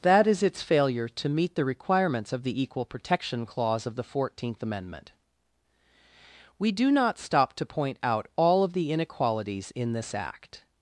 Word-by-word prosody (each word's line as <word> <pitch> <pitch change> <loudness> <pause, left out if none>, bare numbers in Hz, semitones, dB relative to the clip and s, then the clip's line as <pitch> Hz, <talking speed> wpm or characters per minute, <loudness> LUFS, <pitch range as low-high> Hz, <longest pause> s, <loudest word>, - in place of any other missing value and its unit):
That 195 +4 +8
is 215 -3 +3
its 195 -2 +1
failure 130 -7 +2
to 130 +6 -4
meet 165 +4 0
the 155 - +1
requirements 135 - 0
of 130 -1 -4
the 130 +1 -2
equal 130 -2 -3
protection 125 -6 -2
clause 115 -1 -2
of 120 -1 -7
the 125 - -3
Fourteenth 125 -3 -5
Amendment. 100 -6 -8 1.5
We 215 +3 +1
do 250 +7 +3
not 265 -5 +4
stop - - +3
to - - -4
point 140 -5 -4
out 110 -3 0
all 175 +4 +6
of 190 -3 -1
the 170 -5 -1
inequalities 110 -11 -2
in 120 -2 -3
this 115 -1 -6
Act. - - -9
135 Hz, 170 wpm, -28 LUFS, 115-180 Hz, 1.5 s, That